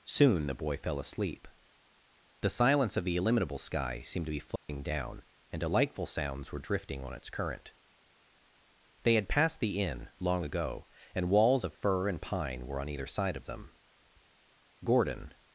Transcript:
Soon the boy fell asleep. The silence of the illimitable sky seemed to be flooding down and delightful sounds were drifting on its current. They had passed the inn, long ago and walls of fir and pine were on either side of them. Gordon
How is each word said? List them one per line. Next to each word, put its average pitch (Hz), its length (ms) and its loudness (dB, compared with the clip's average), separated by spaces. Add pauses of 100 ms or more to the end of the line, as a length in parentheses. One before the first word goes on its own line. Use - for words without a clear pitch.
Soon 95 440 6
the 67 80 -2
boy 73 220 -2
fell 73 220 -2
asleep. - 480 -2 (920)
The 101 80 2
silence 127 480 4
of 92 60 0
the 87 140 2
illimitable 90 420 2
sky 62 420 -2
seemed 82 240 -2
to 76 60 -2
be 73 80 -2
flooding - 420 -6
down 65 420 -4 (280)
and - 80 -4
delightful 92 460 2
sounds 69 460 -4
were 76 80 -6
drifting 69 440 -4
on 64 100 -8
its - 160 -8
current. - 440 -6 (1300)
They 117 120 4
had 107 140 0
passed 156 300 2
the 98 220 -2
inn, 64 280 -4 (100)
long 90 260 2
ago 73 440 -4 (280)
and 90 160 0
walls 110 340 4
of 85 120 -4
fir 95 340 0
and 90 120 -4
pine 65 460 -4
were 69 140 -4
on 71 80 -4
either 69 180 -6
side 95 300 -2
of 65 100 -10
them. 110 280 -12 (1080)
Gordon 78 520 0 (180)